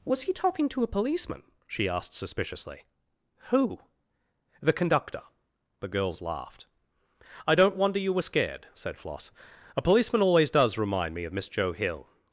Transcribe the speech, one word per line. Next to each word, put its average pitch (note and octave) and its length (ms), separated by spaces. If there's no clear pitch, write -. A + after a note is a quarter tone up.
"Was C4+ 180
he F#4 100
talking E4+ 360
to B3 140
a A3 140
policeman?" C#4 460
she G2+ 200
asked F2+ 280
suspiciously. - 720
"Who?" B3 280
"The D3 140
conductor." - 480
The G2+ 80
girls F#2 360
laughed. D#2 420
"I D#3 80
don't F#3+ 220
wonder G3 240
you F#3+ 140
were F3+ 100
scared," F#2 520
said - 240
Floss; - 340
"a C3+ 60
policeman A3 400
always E3+ 300
does B2+ 260
remind F#2+ 380
me F2 100
of E2 80
Miss F#2+ 160
Joe F#2 240
Hill." E2+ 340